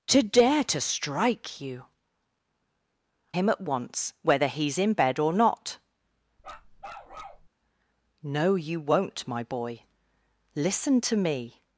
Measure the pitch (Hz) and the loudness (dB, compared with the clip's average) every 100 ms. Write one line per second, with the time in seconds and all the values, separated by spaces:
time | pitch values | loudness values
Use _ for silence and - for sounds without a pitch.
0 | - 269 214 240 240 302 - 151 - - | 4 2 6 4 6 4 0 -2 -2 -4
1 | 147 143 233 226 - - 139 123 - _ | -4 0 0 0 -10 -12 -12 -12 -16 _
2 | _ _ _ _ _ _ _ _ _ _ | _ _ _ _ _ _ _ _ _ _
3 | _ _ _ 175 196 - 180 131 120 - | _ _ _ 0 0 0 -2 -4 -4 -8
4 | - _ 160 139 139 131 147 139 208 208 | -10 _ 2 4 2 0 -2 0 0 4
5 | 131 131 151 185 226 - - - _ _ | 2 2 0 4 2 2 -10 -16 _ _
6 | _ _ _ _ - - - - - 1077 | _ _ _ _ -20 -20 -20 -20 -18 -18
7 | - - - - _ _ _ _ _ _ | -18 -18 -18 -20 _ _ _ _ _ _
8 | _ _ 147 143 175 196 151 170 147 156 | _ _ -6 0 2 0 -2 -6 2 2
9 | 190 - - 120 117 127 120 117 _ _ | 2 -8 -6 -6 -4 -4 -6 -8 _ _
10 | _ _ _ _ _ 151 156 - 302 262 | _ _ _ _ _ -4 -2 -2 2 2
11 | - 214 175 139 117 - _ | 2 0 0 -2 -6 -16 _